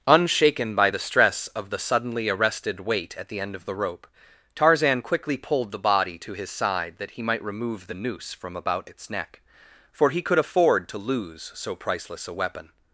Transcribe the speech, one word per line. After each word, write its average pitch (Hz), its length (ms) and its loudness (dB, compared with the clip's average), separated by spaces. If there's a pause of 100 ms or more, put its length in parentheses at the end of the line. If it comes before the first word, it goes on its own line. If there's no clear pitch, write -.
Unshaken 151 640 4
by 101 160 6
the 98 100 0
stress - 500 2
of 101 220 -10
the 98 80 -4
suddenly 117 520 -2
arrested 101 500 -2
weight 95 380 -4
at 95 100 -12
the 104 120 -8
end 98 140 -6
of 92 120 -12
the 98 100 -6
rope, 92 320 -6 (480)
Tarzan 147 460 4
quickly 151 340 -2
pulled 127 360 -2
the 104 60 -8
body 95 420 2
to 104 140 -10
his 92 160 -8
side 92 480 -2
that 101 140 -8
he 117 100 -10
might 113 220 -2
remove 107 420 -6
the 92 80 -10
noose 101 380 -8
from 90 240 -12
about 90 320 -4
its - 220 -18
neck, 98 320 -8 (500)
for 143 180 4
he 170 120 -2
could 175 160 2
afford 139 500 4
to - 100 -10
lose 101 560 -6
so 98 220 -8
priceless - 520 -6
a 87 60 -10
weapon. 85 360 -6 (240)